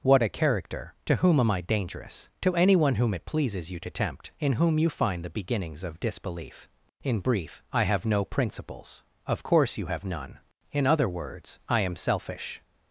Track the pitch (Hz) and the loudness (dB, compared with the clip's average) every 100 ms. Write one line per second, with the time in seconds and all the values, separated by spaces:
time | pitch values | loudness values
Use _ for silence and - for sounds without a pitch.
0 | 131 135 113 - 156 107 - 69 73 _ | 6 4 4 0 0 0 -4 -8 -8 _
1 | - 131 180 156 113 92 85 107 90 73 | 0 4 6 6 4 2 0 -2 -2 -8
2 | - - - _ 185 175 190 185 147 107 | -8 -10 -10 _ 0 4 4 6 4 4
3 | 120 92 - 160 135 95 82 87 - - | 2 0 -2 -2 0 -2 -6 -6 -6 -4
4 | 98 69 - _ 143 117 170 156 160 - | -4 -4 -18 _ -2 2 2 4 0 2
5 | 110 87 85 107 92 113 85 78 90 78 | 0 0 -4 -6 -2 -2 -2 -6 -8 -4
6 | 117 - 98 85 71 - - _ _ _ | -4 -4 -6 -6 -10 -14 -20 _ _ _
7 | 139 110 - 110 80 - _ 120 98 101 | -2 0 2 0 -2 -14 _ -2 2 0
8 | 110 104 98 - 117 - - 62 - - | 2 0 0 0 -2 -4 -10 -12 -12 -14
9 | _ _ - 101 - 170 131 - 82 82 | _ _ -6 -6 2 2 4 -2 -4 -4
10 | 95 80 67 - _ _ _ 147 135 151 | -4 -6 -8 -14 _ _ _ 0 2 2
11 | 110 87 69 71 - - - 117 92 85 | 2 -2 -6 -8 -12 -12 -2 0 0 -2
12 | - 98 - 110 - - _ _ _ | -2 -2 -4 -10 -10 -12 _ _ _